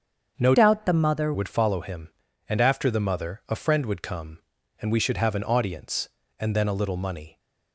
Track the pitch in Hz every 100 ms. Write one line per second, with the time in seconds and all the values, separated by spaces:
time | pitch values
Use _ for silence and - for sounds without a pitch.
0 | _ _ _ - 127 131 214 214 - 165
1 | 156 151 151 98 98 - 110 92 - 85
2 | 80 _ _ _ - 107 127 139 135 110
3 | 101 90 85 98 - 113 - 151 120 98
4 | - 87 80 80 _ _ _ _ 107 113
5 | - 95 113 101 104 123 104 82 - -
6 | - _ _ _ 110 104 104 101 98 90
7 | 95 85 78 _ _ _ _